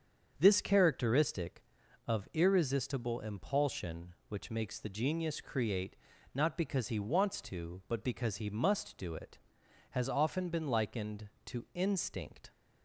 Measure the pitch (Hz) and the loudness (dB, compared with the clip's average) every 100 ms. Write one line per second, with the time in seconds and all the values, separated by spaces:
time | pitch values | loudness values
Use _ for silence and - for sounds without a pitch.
0 | _ _ _ - 175 202 - 196 175 - | _ _ _ 6 6 6 2 6 6 4
1 | 117 127 156 - 82 - _ _ _ - | 2 4 2 -2 -6 -8 _ _ _ -12
2 | - 110 - 160 185 190 139 139 - 131 | -2 -2 -2 2 4 4 2 0 0 -4
3 | 120 117 110 101 - 139 147 - 87 82 | -2 -4 -4 -6 -2 0 2 0 -6 -6
4 | 87 - _ 101 - 113 113 - 107 98 | -10 -16 _ -8 -4 -4 -4 -6 -8 -2
5 | 131 165 160 - - 139 113 95 92 - | -2 0 -2 -4 -4 -2 0 0 -2 -8
6 | - - - 135 160 - 156 135 117 110 | -20 -20 -10 -2 -2 0 0 0 0 -2
7 | 104 165 202 - - 90 85 92 - 117 | 0 0 0 -2 -6 -6 -6 -8 -4 -2
8 | - - 117 - 104 104 165 208 - - | -2 -2 -2 -2 -4 0 2 0 -4 -6
9 | 90 80 - - _ _ _ - _ 131 | -6 -6 -8 -18 _ _ _ -20 _ -4
10 | 123 131 156 185 180 165 156 117 110 117 | 0 0 0 0 -2 -2 2 2 2 -2
11 | 107 104 104 _ - 123 - 175 196 196 | -4 -6 -10 _ -8 -8 -6 -2 0 0
12 | - - 78 - - _ _ _ | -2 -6 -8 -12 -20 _ _ _